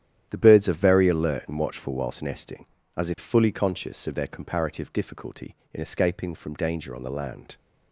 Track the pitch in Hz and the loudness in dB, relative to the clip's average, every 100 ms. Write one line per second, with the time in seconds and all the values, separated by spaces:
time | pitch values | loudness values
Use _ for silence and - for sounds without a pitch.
0 | _ _ _ 92 110 107 101 82 95 95 | _ _ _ 6 10 10 6 2 4 6
1 | 92 82 82 69 - 76 78 - - 65 | 4 2 0 -2 -6 -4 -4 -4 -8 -4
2 | 62 - 71 65 - - - _ _ - | -6 -6 -8 -8 -10 -14 -18 _ _ -6
3 | 87 87 - 117 110 - 98 90 - - | -4 -4 0 2 2 2 -2 -2 -8 -8
4 | - 71 71 - 76 87 80 - 76 - | -6 -4 -6 -8 -6 -2 -2 -6 -6 -4
5 | - - - - - - _ - 80 - | -6 -10 -12 -12 -14 -16 _ -10 -6 0
6 | 90 - 90 80 - 76 82 82 65 62 | 0 0 -8 -8 -10 -4 -4 -4 -8 -10
7 | 64 71 69 50 - - _ _ _ | -8 -6 -8 -10 -18 -20 _ _ _